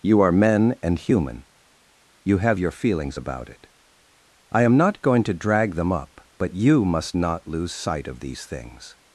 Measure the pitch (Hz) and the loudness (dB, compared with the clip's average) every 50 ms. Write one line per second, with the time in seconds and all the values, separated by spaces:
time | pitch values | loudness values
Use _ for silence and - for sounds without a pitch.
0 | - 98 110 104 98 90 85 95 107 110 110 104 110 117 127 - - 85 87 82 | 4 4 4 6 6 6 4 4 4 4 4 4 2 2 0 -2 -2 -2 -2 -2
1 | - - 135 101 76 65 58 60 - _ _ _ _ _ _ _ _ _ _ _ | 0 0 0 0 0 -4 -8 -14 -18 _ _ _ _ _ _ _ _ _ _ _
2 | _ _ _ _ _ 95 101 92 98 117 107 90 90 82 - - - 120 95 80 | _ _ _ _ _ -2 -2 0 0 0 0 0 -2 -4 -4 -2 -2 -2 -2 -2
3 | 73 69 67 71 64 69 65 64 60 57 58 _ - _ _ _ _ _ _ _ | -4 -6 -8 -10 -10 -10 -10 -10 -12 -16 -20 _ -20 _ _ _ _ _ _ _
4 | _ _ _ _ _ _ _ _ _ _ - 113 120 117 120 139 170 202 208 - | _ _ _ _ _ _ _ _ _ _ 0 2 4 6 6 4 4 2 0 0
5 | - 139 123 120 104 113 92 80 - 107 107 107 113 107 80 82 85 90 92 80 | 0 2 2 2 2 0 -4 -4 -2 0 0 0 0 -2 -2 -2 -2 -2 -2 -2
6 | 65 _ _ - - _ _ _ 92 - - 92 110 135 156 143 101 90 85 80 | -4 _ _ -20 -20 _ _ _ -6 -6 -4 0 2 4 4 4 4 2 0 -2
7 | - - - 90 87 85 82 85 _ - 80 82 87 82 - - - 101 80 76 | -4 -4 -4 -2 -2 -2 -4 -6 _ -8 -6 -6 -6 -6 -8 -8 -6 -6 -6 -6
8 | 65 67 65 60 65 67 62 - - - - 65 60 58 60 58 - - - _ | -8 -10 -12 -12 -12 -12 -12 -12 -12 -14 -14 -14 -14 -16 -20 -20 -20 -20 -20 _
9 | _ _ | _ _